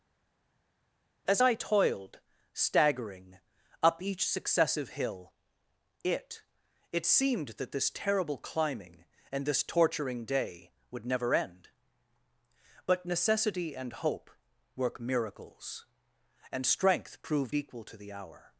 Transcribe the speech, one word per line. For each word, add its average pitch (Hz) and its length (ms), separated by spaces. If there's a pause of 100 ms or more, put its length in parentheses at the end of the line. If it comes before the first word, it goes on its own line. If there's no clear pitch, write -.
(1300)
As 196 140
I 254 140
toiled, 139 680 (340)
staggering, 104 840 (420)
up 165 220
each 190 240
successive 151 640
hill, 104 420 (720)
it - 400 (480)
it 170 160
seemed 220 520
that 131 120
this - 200
terrible 180 460
climbing 127 680 (260)
and 139 160
this 143 160
torturing 139 600
day 107 480 (180)
would 117 160
never 123 260
end. 104 360 (1200)
But 180 200
Necessity 180 680
and 127 160
Hope 127 380 (440)
work 127 240
miracles, 117 880 (640)
and 131 160
strength - 560
proved 143 320
equal 143 320
to - 140
the 101 140
hour. 92 340 (120)